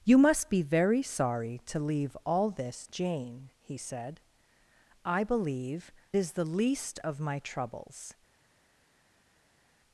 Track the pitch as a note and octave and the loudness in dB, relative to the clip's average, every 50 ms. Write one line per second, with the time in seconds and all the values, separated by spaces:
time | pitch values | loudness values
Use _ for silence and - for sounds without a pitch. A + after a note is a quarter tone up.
0 | - G#3 B3 C4 C#4 D4+ D#4 - - - G3+ F#3 D#3+ C#3 E3 D#3+ F3 G3 A3+ C4 | 8 8 8 10 10 8 6 4 0 0 0 0 2 2 4 4 4 4 2 2
1 | C4+ - - - C#3 B2 A#2+ A#2 A2+ A2+ A#2+ A#2+ _ - - D#3+ D3 D3+ D#3 D3 | 0 -4 -2 0 0 0 0 -2 -4 -6 -8 -10 _ -6 -4 -2 -2 0 0 0
2 | C#3+ C3 - - _ - E3 F3+ G#3 A3 F#3 - B2+ B2 - - - - - - | -2 -4 -6 -8 _ -2 0 0 0 0 -2 -6 -8 -8 -8 -12 -16 -12 -6 -4
3 | F3+ F3+ E3+ C#3+ B2 B2 A#2 B2+ C3+ C3 _ _ _ - C#3+ B2 - - C3+ A#2+ | -2 -2 -2 -4 -6 -8 -12 -14 -16 -18 _ _ _ -12 -10 -10 -8 -10 -8 -8
4 | A#2 C3 D#3+ - _ _ _ _ _ _ _ _ _ _ _ _ _ _ _ _ | -8 -10 -12 -14 _ _ _ _ _ _ _ _ _ _ _ _ _ _ _ _
5 | _ F3+ F3 F#3 G#3+ G#3 B3 A#3 G3 D3+ C3+ B2+ B2+ B2+ D3 F3 - - - - | _ -2 0 0 0 0 0 0 0 0 -2 -2 -4 -6 -6 -8 -10 -14 -20 -20
6 | _ _ - G3+ F#3 D#3 - F#3 E3 D#3 D#3+ F#3+ A3+ B3+ C#4 - - - - - | _ _ 0 0 0 0 -2 -2 -2 0 0 2 2 2 2 0 -4 -10 -10 -6
7 | - D#3+ C#3+ C3+ D#3 D3+ C#3+ C#3+ - - - C#3+ B2 A#2+ B2+ - - - - - | -6 -6 -6 -4 -4 -4 -4 -4 -6 -6 -6 -6 -6 -6 -6 -12 -14 -14 -16 -16
8 | - - - _ _ _ _ _ _ _ _ _ _ _ _ _ _ _ _ _ | -16 -16 -18 _ _ _ _ _ _ _ _ _ _ _ _ _ _ _ _ _
9 | _ _ _ _ _ _ _ _ _ _ _ _ _ _ _ _ _ _ | _ _ _ _ _ _ _ _ _ _ _ _ _ _ _ _ _ _